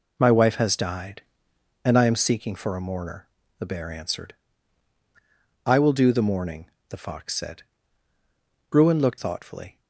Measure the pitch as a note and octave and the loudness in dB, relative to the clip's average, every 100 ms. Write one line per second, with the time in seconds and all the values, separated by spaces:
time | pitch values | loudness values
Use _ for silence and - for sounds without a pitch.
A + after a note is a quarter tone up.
0 | _ _ B2+ A2+ A2+ - A2 - F2+ F2+ | _ _ 4 6 4 2 -2 -2 -6 -6
1 | F#2 G2 _ _ _ _ _ _ B2+ B2 | -12 -16 _ _ _ _ _ _ 2 4
2 | A#2+ A2+ - A2+ - F#2+ G#2+ F#2 F#2 F#2 | 4 0 -2 -4 -4 -8 -8 -6 -6 -8
3 | F2 E2+ _ _ _ _ F#2 F2+ E2 D#2+ | -8 -12 _ _ _ _ -10 -8 -8 -12
4 | - - - - _ _ _ _ _ _ | -10 -10 -12 -20 _ _ _ _ _ _
5 | _ _ _ _ _ _ - C3 D3+ C#3 | _ _ _ _ _ _ 2 4 4 4
6 | B2+ A#2+ G#2+ F#2+ F2+ D#2+ E2 _ _ - | 2 4 0 -2 -6 -10 -16 _ _ -14
7 | - D#2 - - D#2 D#2+ _ _ _ _ | -12 -12 -10 -10 -10 -14 _ _ _ _
8 | _ _ _ _ _ _ _ D3 D#3+ D#3+ | _ _ _ _ _ _ _ 4 4 4
9 | C3 - F2+ F2 - - F#2+ _ | 0 0 -8 -8 -12 -16 -16 _